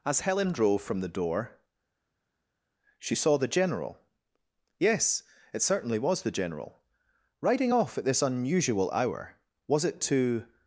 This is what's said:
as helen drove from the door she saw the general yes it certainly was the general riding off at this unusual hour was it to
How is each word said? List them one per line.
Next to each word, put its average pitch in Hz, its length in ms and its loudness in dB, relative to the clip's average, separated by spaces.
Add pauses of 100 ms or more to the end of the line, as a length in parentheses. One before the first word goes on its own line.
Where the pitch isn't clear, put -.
as 139 160 0
helen 190 300 0
drove 107 300 4
from 98 200 -4
the 92 80 -4
door 90 500 -2 (1400)
she - 180 -4
saw 147 220 2
the 131 100 0
general 131 500 -2 (800)
yes - 460 0 (280)
it - 100 -4
certainly 120 360 0
was 160 240 0
the 107 100 -2
general 82 440 -6 (680)
riding 240 300 2
off 226 280 0
at 104 60 -6
this 127 180 2
unusual 127 680 2
hour 107 460 -2 (300)
was 147 160 2
it - 180 -2
to 123 460 0 (180)